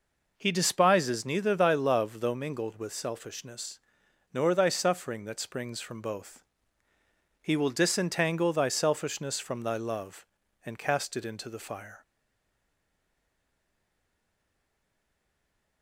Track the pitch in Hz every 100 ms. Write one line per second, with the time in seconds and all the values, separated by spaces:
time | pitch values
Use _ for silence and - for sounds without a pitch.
0 | _ _ _ _ 196 180 170 - 180 196
1 | 127 117 127 170 208 190 175 151 135 123
2 | 107 113 120 123 147 127 113 107 110 -
3 | 123 117 113 - 127 120 - - _ _
4 | _ _ _ 123 160 180 180 - 180 175
5 | - 113 104 110 - 131 123 117 - 113
6 | 110 101 98 - _ _ _ _ _ _
7 | _ _ _ _ - 156 143 123 175 -
8 | 180 - 160 165 170 160 131 - 156 151
9 | 151 - 139 - - 120 117 113 113 110
10 | 98 - _ _ _ _ - 113 - 143
11 | - 123 113 110 123 110 - 101 101 -
12 | _ _ _ _ _ _ _ _ _ _
13 | _ _ _ _ _ _ _ _ _ _
14 | _ _ _ _ _ _ _ _ _ _
15 | _ _ _ _ _ _ _ _